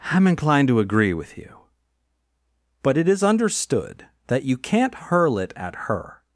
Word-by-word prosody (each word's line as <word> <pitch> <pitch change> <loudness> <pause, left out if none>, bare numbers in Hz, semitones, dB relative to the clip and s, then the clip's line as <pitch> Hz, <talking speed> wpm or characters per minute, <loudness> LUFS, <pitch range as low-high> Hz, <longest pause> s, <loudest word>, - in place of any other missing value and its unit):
"I'm 185 +2 +4
inclined 150 -5 +3
to 120 -3 +3
agree 105 -1 +2
with 80 - -10
you. - - -19 1.3
But 135 - +2
it 165 +2 +1
is 195 +1 +3
understood 215 +1 0 0.2
that 125 +2 -1
you 130 -2 -1
can't 235 - 0
hurl 170 -9 +1
it 95 -1 -6
at - - -10
her. - - -7
150 Hz, 160 wpm, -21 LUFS, 120-190 Hz, 1.3 s, I'm